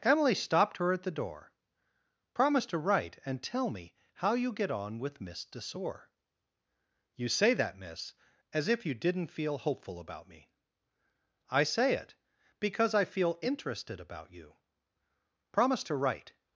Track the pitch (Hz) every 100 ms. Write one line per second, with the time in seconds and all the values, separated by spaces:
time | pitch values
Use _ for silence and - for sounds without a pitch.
0 | 226 311 285 196 - 165 - - 180 185
1 | 185 151 101 76 - _ _ _ _ _
2 | _ _ _ - 277 285 - 165 160 190
3 | 85 - 139 131 - 247 240 98 85 _
4 | _ - 190 247 247 202 196 110 101 113
5 | 139 - 90 87 - - - 180 180 -
6 | - _ _ _ _ _ _ _ _ _
7 | _ - 120 - 220 214 104 92 92 82
8 | - _ _ _ _ 156 151 233 160 117
9 | 175 180 160 - 151 147 151 135 - 87
10 | 80 80 82 80 _ _ _ _ _ _
11 | _ _ _ _ _ 135 147 - 262 139
12 | - - _ _ _ _ 208 196 226 208
13 | 196 - 170 170 240 277 - 113 - 92
14 | 87 82 80 87 76 - _ _ _ _
15 | _ _ _ _ _ - 254 269 - 143
16 | 135 80 - _ _